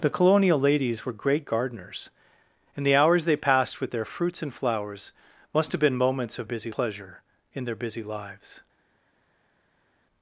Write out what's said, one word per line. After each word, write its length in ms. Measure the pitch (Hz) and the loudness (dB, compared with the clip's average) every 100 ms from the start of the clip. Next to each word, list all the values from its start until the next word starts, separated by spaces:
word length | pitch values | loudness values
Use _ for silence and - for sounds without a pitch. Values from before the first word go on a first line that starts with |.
The 80 | 147 | 0
colonial 500 | - 180 202 196 151 | 4 6 6 4 4
ladies 460 | 139 147 127 113 | 4 2 0 -2
were 80 | - | -6
great 320 | 107 139 151 | -4 -2 -2
gardeners, 640 | 143 113 127 113 90 - - _ _ _ _ _ _ | -2 -4 -2 -8 -12 -12 -12 _ _ _ _ _ _
and 120 | - 139 | -2 4
the 80 | |
hours 300 | 139 156 175 | 6 6 4
they 100 | 160 | 2
passed 440 | 151 - 131 127 - | 0 4 2 2 -4
with 120 | 127 | -4
their 140 | 117 | -4
fruits 360 | 110 - 175 - | -6 -4 -4 -2
and 100 | 151 | -8
flowers 640 | - 127 110 104 104 - _ _ _ _ | -4 -2 -2 -6 -8 -10 _ _ _ _
must 200 | 151 156 | 0 0
have 80 | - | 2
been 140 | 147 | 2
moments 440 | 127 127 135 120 - | 4 2 2 -4 -6
of 100 | |
busy 280 | 113 117 117 | -6 -6 -6
pleasure 520 | 107 120 98 95 - _ _ _ | -2 -4 -4 -14 -18 _ _ _
in 100 | 139 | -8
their 100 | 123 | -6
busy 280 | 110 117 117 | -6 -6 -6
lives. 600 | 104 107 101 98 - - _ _ _ _ _ _ _ _ _ _ _ _ _ _ _ _ | -6 -8 -10 -14 -14 -14 _ _ _ _ _ _ _ _ _ _ _ _ _ _ _ _